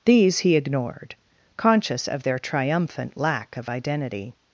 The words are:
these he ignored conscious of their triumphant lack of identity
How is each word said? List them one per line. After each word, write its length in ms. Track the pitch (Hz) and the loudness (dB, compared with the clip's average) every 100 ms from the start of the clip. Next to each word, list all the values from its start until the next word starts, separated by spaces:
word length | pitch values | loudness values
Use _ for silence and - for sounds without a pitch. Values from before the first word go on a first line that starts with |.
these 340 | - 240 185 175 | 6 6 6 4
he 160 | 185 | 2
ignored 580 | 156 139 139 120 - - - _ _ _ - | 2 2 -4 -4 -10 -18 -20 _ _ _ -2
conscious 500 | 226 220 - 123 - | 2 2 0 -6 -4
of 160 | 139 | -4
their 160 | 131 131 | -2 -4
triumphant 760 | - 147 131 165 160 - 127 - | -2 -2 0 0 -2 -6 -10 -4
lack 400 | 151 131 104 - | -4 -4 -6 -12
of 140 | 123 | -8
identity 680 | 120 143 147 131 101 104 - _ | -6 -4 -4 -6 -8 -10 -16 _